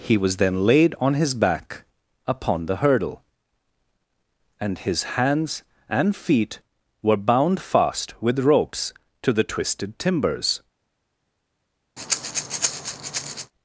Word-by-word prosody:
He 115 - +3
was 95 -2 0
then 95 0 +2
laid 155 +9 +6
on 135 +2 +2
his 145 -1 +1
back 110 - -1 0.4
upon 85 0 -2
the 95 +2 -2
hurdle, 135 +2 +1 1.4
and 100 -4 -4
his - - -1
hands 145 +4 -1 0.2
and 205 +1 +1
feet 110 - 0 0.4
were 110 0 +4
bound 130 - +3
fast - - 0
with 120 +4 +1
ropes 145 +3 +2 0.3
to - - +2
the - - +2
twisted 100 +2 -4
timbers. 180 -3 0
120 Hz, 105 wpm, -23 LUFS, 100-145 Hz, 1.4 s, laid